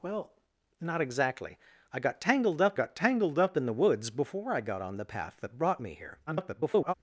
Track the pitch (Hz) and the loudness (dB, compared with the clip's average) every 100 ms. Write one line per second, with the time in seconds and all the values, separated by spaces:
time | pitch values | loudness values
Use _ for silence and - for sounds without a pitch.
0 | 175 208 - _ _ _ _ _ 170 170 | -6 -6 -8 _ _ _ _ _ -4 -2
1 | 135 123 131 - 82 90 - - _ 131 | 0 2 2 2 -10 -12 -20 -20 _ -2
2 | - - 190 269 226 156 196 196 117 - | -2 0 2 4 4 4 2 2 -4 0
3 | 208 247 185 147 185 156 127 113 196 110 | 2 4 2 4 2 2 0 2 2 2
4 | 113 117 143 196 233 165 110 95 92 98 | -2 -4 -4 -4 -4 -4 -2 -6 -6 -6
5 | 104 110 82 - 101 120 165 170 110 76 | -8 -6 -8 -8 -12 -2 0 0 -6 -10
6 | 80 - - 160 - - 156 214 147 - | -16 -14 -6 -6 -6 -4 2 2 2 -2